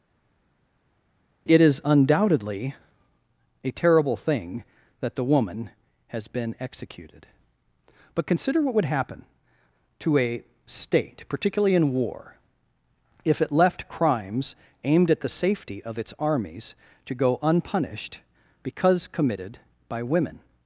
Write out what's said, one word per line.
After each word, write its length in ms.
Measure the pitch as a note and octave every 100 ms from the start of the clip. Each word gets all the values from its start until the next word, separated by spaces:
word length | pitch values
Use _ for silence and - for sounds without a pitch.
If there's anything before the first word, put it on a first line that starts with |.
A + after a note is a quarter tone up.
| _ _ _ _ _ _ _ _ _ _ _ _ _ _ -
It 140 | D#3+
is 180 | D#3+ C#3
undoubtedly 880 | D3 D3 C3+ D#3 G#3+ D3 G#2 G2+ C3 - _ _ _ _ _ _ _ _
a 80 | C3+
terrible 460 | - F3 D#3+ C#3+ A2
thing 480 | - C3+ F2 A2+ - _ _ _
that 160 | B2
the 80 | -
woman 460 | B2+ D3 G2+ G2 G#2+ _ _ _ _
has 200 | A#2 G#2
been 300 | B2+ A#2 A2
executed; 640 | B2+ - - - D#2+ D2 - _ _ _ _ _ _ _ _
but 120 | - -
consider 340 | E3+ - D#4
what 120 | C#4+
would 180 | G#3+ D3+
happen 320 | C#3+ - - - _ _ _ _ _ _ _
to 180 | E3+ D3
a 260 | A#2+ A#2 - _ -
State, 540 | - - D#3 - - -
particularly 460 | C#3+ G3+ G#3 G3+
in 180 | F#3 D3
war, 420 | B2+ A2+ - - _ _ _ _ _ _ _ _ _
if 180 | D#3+ D3+
it 120 | D#3
left 340 | D3 F3 - -
crimes 720 | - D#3+ A#2+ F#2+ A2+ C#3 - _ _
aimed 260 | C3 D#3+ F3
at 120 | D#3
the 80 | A#2+
safety 520 | - F3+ G#3 - G2+
of 140 | A2+ A2+
its 160 | A2 -
armies 560 | D3+ D3 F2+ F2 - - _ _
to 100 | -
go 240 | B2+ C3 B2+
unpunished 800 | D3+ E3+ - F#3+ G2+ G#2+ - - _ _ _ _
because 440 | C3 - F#3 F3+ -
committed 520 | - C#3+ F#2+ F#2 - _ _ _
by 160 | A#2
women. 380 | A#2+ E3+ A#2+ D2+ _ _